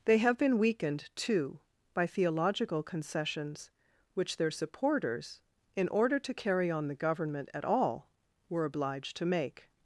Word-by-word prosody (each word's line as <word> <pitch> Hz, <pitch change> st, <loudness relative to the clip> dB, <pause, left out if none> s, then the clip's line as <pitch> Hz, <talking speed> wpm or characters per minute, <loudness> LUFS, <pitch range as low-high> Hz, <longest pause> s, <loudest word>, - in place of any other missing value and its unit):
They 220 Hz, 0 st, +8 dB
have 240 Hz, +2 st, +5 dB
been 270 Hz, -3 st, +5 dB
weakened, 170 Hz, -10 st, +1 dB
too, 165 Hz, -, 0 dB, 0.3 s
by 175 Hz, -1 st, +2 dB
theological 175 Hz, +1 st, +1 dB
concessions 155 Hz, -2 st, -4 dB, 0.5 s
which 185 Hz, -2 st, -1 dB
their 160 Hz, -1 st, +2 dB
supporters, 255 Hz, -, -1 dB, 0.3 s
in 190 Hz, -2 st, +2 dB
order 250 Hz, +7 st, +4 dB
to 260 Hz, -, -5 dB
carry 185 Hz, -6 st, +1 dB
on 155 Hz, -2 st, -2 dB
the 145 Hz, -, -4 dB
government 155 Hz, -2 st, -2 dB
at -, -, -5 dB
all, -, -, +2 dB, 0.4 s
were 170 Hz, -2 st, 0 dB
obliged 135 Hz, -2 st, -3 dB
to 170 Hz, -, -3 dB
make. 175 Hz, -2 st, -1 dB
170 Hz, 145 wpm, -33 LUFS, 155-215 Hz, 0.5 s, They